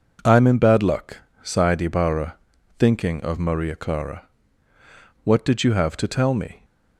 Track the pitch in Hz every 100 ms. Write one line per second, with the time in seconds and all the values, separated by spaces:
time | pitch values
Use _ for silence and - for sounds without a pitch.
0 | _ _ 120 117 123 123 113 113 98 76
1 | - - _ _ - 95 87 85 85 87
2 | 82 78 78 - _ _ _ _ 117 113
3 | 90 80 - 80 85 80 82 78 - 78
4 | 71 71 _ _ _ _ _ _ - -
5 | _ _ - 110 - 120 127 104 80 -
6 | 101 - 131 123 82 - _ _ _